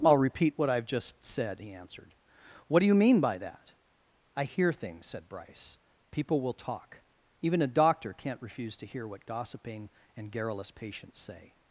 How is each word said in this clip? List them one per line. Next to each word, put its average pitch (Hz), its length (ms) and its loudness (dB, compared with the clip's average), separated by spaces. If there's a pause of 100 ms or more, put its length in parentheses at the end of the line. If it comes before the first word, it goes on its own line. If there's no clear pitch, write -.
"I'll 151 120 10
repeat 135 400 2
what 147 120 2
I've 123 180 -2
just - 360 -4
said," 107 360 -4
he 101 140 -14
answered. - 420 -18 (520)
"What 156 120 4
do 196 80 6
you 202 80 6
mean 214 260 8
by 113 160 0
that?" - 360 -14 (600)
"I 143 100 -2
hear 175 280 0
things," 82 320 -12
said - 240 -12
Bryce. - 480 -16 (320)
"People 147 320 -2
will 127 140 -4
talk - 480 -12 (400)
even 165 180 2
a 143 60 2
doctor 156 460 2
can't - 280 -10
refuse 113 360 -10
to - 100 -12
hear 117 200 -10
what 101 200 -14
gossiping 113 640 -10 (240)
and 107 160 -10
garrulous 110 400 -4
patients - 480 -14
say. 87 340 -14 (160)